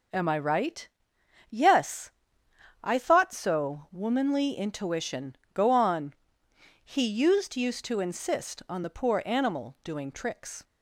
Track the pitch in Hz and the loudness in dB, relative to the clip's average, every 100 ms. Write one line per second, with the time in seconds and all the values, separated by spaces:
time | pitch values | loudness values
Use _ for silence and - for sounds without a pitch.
0 | _ 185 170 156 147 160 294 - - _ | _ -2 0 2 2 0 0 -6 -20 _
1 | _ _ _ _ _ 220 339 277 139 - | _ _ _ _ _ 4 6 6 2 -10
2 | - _ _ _ _ _ - _ - 247 | -14 _ _ _ _ _ -20 _ -2 -2
3 | - 339 370 - 202 160 143 147 147 175 | 6 6 6 -2 0 0 0 -6 -12 -8
4 | 220 247 277 285 285 - 202 - 190 165 | -2 0 2 0 0 -2 -6 -4 -4 -4
5 | - 131 135 - _ - 214 254 214 165 | -4 -8 -8 -14 _ 2 4 4 4 0
6 | 147 - _ _ _ _ - _ - - | -4 -12 _ _ _ _ -20 _ -8 -2
7 | 240 208 311 403 392 254 247 240 - 220 | -2 2 4 4 0 -2 -2 -4 -4 -2
8 | 180 175 - 330 - - - 180 170 - | -2 -4 -4 -4 -4 -14 -10 -6 -6 -2
9 | 254 202 - 247 254 151 117 - - 151 | 0 0 0 0 0 -2 -8 -12 -8 -6
10 | 139 - 240 - - - - _ | -8 -6 -8 -8 -14 -16 -18 _